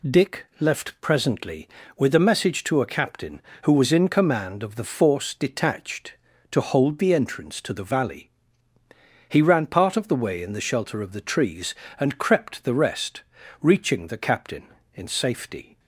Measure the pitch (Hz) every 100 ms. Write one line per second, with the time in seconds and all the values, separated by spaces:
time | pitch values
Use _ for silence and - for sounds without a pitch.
0 | 139 180 190 - - _ 156 139 - _
1 | - 151 135 101 90 80 - - - -
2 | 139 160 190 208 185 - - 151 120 -
3 | 139 - 78 76 - - - 147 127 160
4 | 180 - 185 143 92 101 107 110 107 -
5 | 160 139 - - 135 - 160 - - -
6 | - - _ _ _ 147 - 139 135 151
7 | 185 170 110 - 78 - - 104 95 131
8 | 120 71 - _ _ _ _ _ _ -
9 | _ _ _ 151 151 165 156 175 190 220
10 | 208 131 110 87 90 104 - 123 107 107
11 | 98 104 - - 117 82 87 - - -
12 | 143 - - 226 - - - 123 135 -
13 | - - _ _ - - 151 196 - 110
14 | 82 113 - 117 - 71 - _ _ -
15 | 95 - 127 117 - - - _